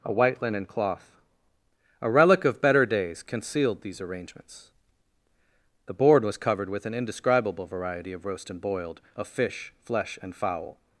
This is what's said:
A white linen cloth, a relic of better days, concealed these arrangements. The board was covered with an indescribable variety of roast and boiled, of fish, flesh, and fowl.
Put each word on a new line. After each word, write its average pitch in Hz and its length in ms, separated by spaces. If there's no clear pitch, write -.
A - 80
white 123 300
linen 107 240
cloth, - 560
a 117 80
relic 170 340
of 131 160
better 139 280
days, 95 340
concealed 120 600
these 95 200
arrangements. - 720
The 98 80
board 135 300
was 104 140
covered 101 320
with 98 160
an 113 100
indescribable 110 720
variety 90 440
of 90 140
roast 95 240
and 92 100
boiled, 90 420
of 107 120
fish, - 460
flesh, 113 380
and 92 140
fowl. 82 460